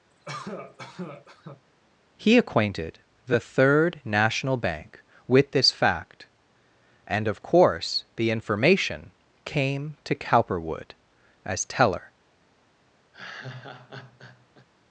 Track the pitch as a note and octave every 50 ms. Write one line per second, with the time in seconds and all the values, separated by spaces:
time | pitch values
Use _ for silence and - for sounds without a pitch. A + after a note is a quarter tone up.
0 | _ _ _ _ _ C#3+ C#3+ - - G3+ G3+ - - - - - B2+ - - -
1 | F3+ D3+ C3+ - _ - - _ _ D#3 C#3+ _ _ _ _ _ _ _ _ _
2 | _ _ _ _ - G#3+ A3+ B3 - - - A#2+ G#2+ G#2 G2+ - D#2+ E2 - -
3 | _ _ _ _ _ B2+ B2 A2+ - - - - C3 C#3 C#3+ D3+ D#3+ F3 F3 D3+
4 | _ A2 G#2 G#2 A2 A2 - - - C3+ C3+ B2 A2 F#2 D#2+ D#2 D#2+ - - -
5 | _ _ _ - _ - B2 C3 C#3+ _ - C#3 - - - - C#3+ A2 F2+ D#2+
6 | - _ - _ - _ _ _ _ _ _ _ _ _ _ _ _ _ _ _
7 | _ - G2 G#2+ G#2+ G#2+ G2+ - - - - F3 F3 A#2 E2+ E2+ - - - -
8 | - _ _ - A2+ A2+ A2+ A2+ - - G#2+ G2+ A#2+ D#3+ G3 F#3 - - D#2+ D2+
9 | E2 F#2 _ _ _ _ _ _ _ - - D3+ C3+ C3+ C#3 C#3 C#3+ D#3 D3 _
10 | _ - D3 - - - C3+ A#2+ A2+ - F#2+ E2+ E2 D#2+ D2+ - - _ - _
11 | _ _ _ _ _ _ _ _ _ - G2 - - _ - - C3 G#2 F2 F2
12 | - - _ _ _ _ _ _ _ _ _ _ _ _ _ _ _ _ _ _
13 | _ _ _ - - - - - - C3 A#2+ B2+ - C#3 C3+ C3+ - _ C3+ C3
14 | - - _ _ B2+ B2 - _ _ _ _ - _ _ _ _ _ _